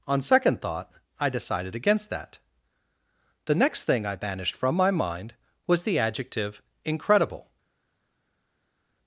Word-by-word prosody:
On 140 0 +1
second 260 - +4
thought, 90 +2 -6 0.3
I - - +2
decided 95 +3 -4
against 210 - +2
that. - - -8 1.1
The - - +3
next - - +3
thing 105 -3 +1
I 100 - -2
banished 95 -1 -4
from 130 +6 0
my 190 +1 +4
mind 100 - -3 0.3
was 175 -1 +2
the 210 - +1
adjective 110 -2 -2 0.2
"incredible." 160 +7 +1
120 Hz, 125 wpm, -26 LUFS, -, 1.1 s, second